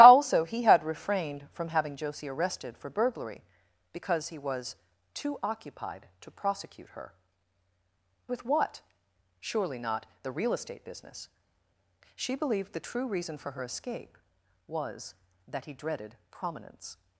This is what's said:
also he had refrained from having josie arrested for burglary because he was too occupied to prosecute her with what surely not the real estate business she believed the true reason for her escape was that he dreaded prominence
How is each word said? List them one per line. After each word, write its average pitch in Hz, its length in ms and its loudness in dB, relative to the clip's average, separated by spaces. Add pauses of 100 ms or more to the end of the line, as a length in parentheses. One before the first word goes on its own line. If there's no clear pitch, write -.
also 247 440 10
he 233 180 -4
had 185 200 8
refrained 156 680 -4
from 170 160 -6
having 156 280 0
josie 147 320 -6
arrested 135 480 -4
for - 140 -12
burglary 147 540 -2 (500)
because 170 360 -2
he 160 100 -10
was 131 360 -4 (380)
too 285 300 -6
occupied 139 640 -8 (140)
to - 100 -16
prosecute - 580 -4
her - 240 -12 (1160)
with 247 160 -6
what 269 380 0 (580)
surely 170 380 -4
not 113 280 -4 (180)
the 131 80 -4
real 160 220 0
estate - 300 -8
business - 440 -14 (880)
she - 180 -6
believed 226 380 -2
the - 180 -8
true 254 160 -4
reason 175 320 -4
for 139 140 -8
her 135 100 -8
escape - 560 -10 (480)
was 131 480 -6 (320)
that 131 200 -8
he 147 80 -12
dreaded 123 420 -8 (160)
prominence - 640 -10 (240)